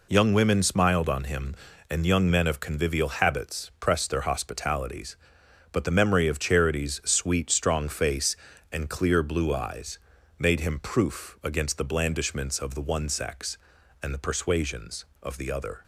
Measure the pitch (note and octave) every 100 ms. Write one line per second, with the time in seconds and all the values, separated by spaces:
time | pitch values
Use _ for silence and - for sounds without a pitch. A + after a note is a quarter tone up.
0 | _ G2+ A2 G2+ A2 G2+ F#2+ G2 F2+ F2+
1 | D#2+ C#2 C2+ C#2+ C2+ - - - _ D#2
2 | E2 F#2+ F#2 F2 E2 D#2 - D2+ E2 D#2
3 | D2 - F2 C#2+ - - - _ - E2+
4 | - C#2 C#2 C2 - - - C#2+ B1+ D2
5 | - - _ _ _ _ _ F2+ D#2+ F2+
6 | G#2 F#2 D#2+ D2 - F2 E2 D2+ C#2+ -
7 | - - F2 F2 D#2 - F#2 D#2+ D2 -
8 | D#2 C#2 - - - - _ D#2 D2+ -
9 | F#2 F2 D2+ D#2+ D#2+ C2+ A1 A#1 - -
10 | _ _ _ _ F2 E2 E2 D2 - -
11 | E2+ - - - D2 D#2 D2+ - C#2 D#2+
12 | E2 E2 - C#2+ C#2 - C#2 C#2+ D2 D#2+
13 | D2 - - - - - _ _ _ _
14 | C#2+ C2+ - C#2+ - F2 D2 A#1+ G#1+ -
15 | - _ C#2+ C#2 C2+ C2 G1+ -